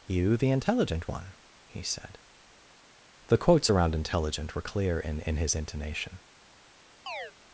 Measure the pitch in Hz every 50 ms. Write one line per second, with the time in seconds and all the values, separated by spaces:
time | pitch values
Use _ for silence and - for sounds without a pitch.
0 | _ - 92 90 90 101 117 120 - 135 131 135 - - 233 254 - - - 87
1 | - - - - 90 95 - - - - - - - - - - - - - -
2 | - - - - - - - - - - - - - - - - - - - -
3 | - - - - - - 120 - - - 175 151 - - 101 92 85 82 80 78
4 | 78 - - 87 78 76 - - 76 80 - 82 - - - 104 98 92 85 80
5 | - 78 76 76 - - 80 76 82 76 - 80 78 - - 73 76 78 76 -
6 | - - 90 90 - - - - - - - - - - - - - - - -
7 | - - 339 294 240 208 196 - - -